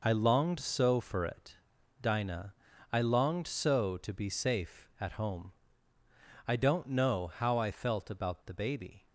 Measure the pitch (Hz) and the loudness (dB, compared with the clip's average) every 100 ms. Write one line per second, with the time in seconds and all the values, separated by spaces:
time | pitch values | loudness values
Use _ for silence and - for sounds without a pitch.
0 | 113 110 113 127 165 175 - - 127 123 | 2 4 6 6 2 -2 -4 2 4 4
1 | - 95 85 - - - _ _ _ _ | 0 -2 -2 -4 -20 -20 _ _ _ _
2 | 117 107 98 87 98 - - - - 117 | -2 0 -2 -6 -10 -16 -20 -20 -4 0
3 | 120 123 139 175 165 - 156 135 101 92 | 4 4 2 0 -6 -2 2 2 2 -2
4 | - 95 101 - 131 113 85 - - _ | -6 -4 -4 -2 -2 -2 -4 -12 -20 _
5 | 98 - 107 90 90 _ _ _ _ _ | -8 -4 -4 -4 -10 _ _ _ _ _
6 | _ _ - - - 120 135 170 135 131 | _ _ -20 -12 -4 2 2 2 0 0
7 | 131 98 87 - 120 120 107 - 123 107 | 2 2 -2 -2 0 2 0 -2 -2 -2
8 | - 98 92 87 - 92 110 139 107 - | -4 -4 -4 -6 -10 -6 -4 -4 -10 -16
9 | _ | _